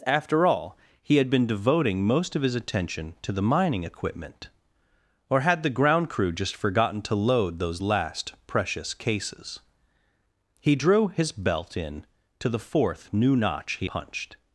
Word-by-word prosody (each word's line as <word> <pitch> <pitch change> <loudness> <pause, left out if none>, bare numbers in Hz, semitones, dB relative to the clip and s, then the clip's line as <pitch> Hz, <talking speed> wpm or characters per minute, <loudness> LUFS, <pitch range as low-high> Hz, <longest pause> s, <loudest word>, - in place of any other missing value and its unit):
After 155 +3 +3
all, 180 - +1 0.2
he 145 - +4
had 135 -2 +4
been 125 -3 +3
devoting 110 - +1
most 130 - +1
of 165 - 0
his 130 -2 +1
attention 85 -8 -4
to - - -5
the 95 -1 -3
mining 125 - +2
equipment. 80 - -9 0.8
Or 135 0 +3
had 175 +2 +3
the 155 - +2
ground 150 +6 +3
crew 95 -6 -1
just 95 +3 -4
forgotten 105 +1 +1
to 110 - -2
load 100 -6 +1
those 85 +1 -4
last 105 +1 -1
precious - - -2
cases? 105 -4 -5 1.0
He 145 - +4
drew 195 +9 +4
his 165 -4 -1
belt 95 -3 -3
in 75 -3 -7 0.3
to - - -1
the - - -2
fourth - - -2
new 125 +6 +4
notch 105 -4 -1
he - - -5
punched. - - -7
120 Hz, 160 wpm, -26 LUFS, 100-150 Hz, 1.0 s, he